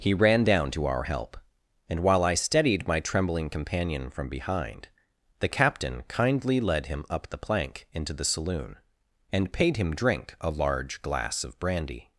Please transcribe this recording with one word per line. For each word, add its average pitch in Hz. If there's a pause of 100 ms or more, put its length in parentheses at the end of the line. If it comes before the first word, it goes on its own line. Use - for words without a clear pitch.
He 98
ran 110
down 87
to 73
our 65
help, 67 (540)
and 85
while 92
I 87
steadied 131
my 80
trembling 85
companion 78
from 69
behind, 65 (520)
the 95
captain 65
kindly 127
led 82
him 73
up -
the -
plank 87
into 78
the 73
saloon, 78 (540)
and 95
paid 170
him 85
drink 104
a 82
large 71
glass 64
of -
brandy. 80 (140)